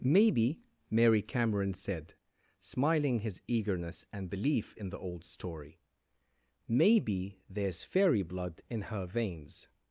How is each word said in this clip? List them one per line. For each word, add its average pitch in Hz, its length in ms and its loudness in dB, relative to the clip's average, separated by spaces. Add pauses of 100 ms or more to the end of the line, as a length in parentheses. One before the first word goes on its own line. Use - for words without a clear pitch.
"Maybe" 151 600 4 (260)
Mary 113 320 4
Cameron 101 540 0
said, 85 400 -6 (440)
smiling 143 600 0
his 101 280 -4
eagerness 98 640 -2
and 95 180 -6
belief 107 460 -2
in 98 140 -6
the 87 80 -6
old 87 260 -6
story, 80 560 -10 (880)
"maybe 117 800 2
there's 98 360 -2
fairy 165 400 2
blood 90 460 -6
in 113 140 -4
her 98 220 -4
veins." 90 640 -4 (220)